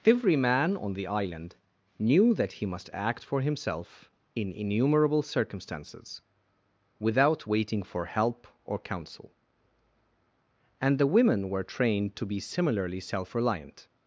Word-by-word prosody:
Every 225 -6 +6
man 135 +8 +3
on 100 - -5
the 95 0 -5
island 90 -4 -5 0.4
knew 175 - +6
that - - -1
he - - -5
must 95 0 -7
act 115 +4 -3
for 140 -1 -2
himself 135 - -4 0.3
in 105 -5 -3
innumerable 145 +10 +3
circumstances 95 - -6 0.8
without 130 +3 +3
waiting 105 -1 0
for 90 -1 -6
help 115 +4 -1 0.2
or - - -4
counsel. - - -10 1.5
And 135 +1 +2
the 140 - +5
women 140 - +4
were 95 -1 -2
trained 100 -5 0
to 115 - -4
be 100 0 -4
similarly 100 - -1
self 95 +1 -6
reliant. 110 - -2
110 Hz, 130 wpm, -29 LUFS, 95-140 Hz, 1.5 s, Every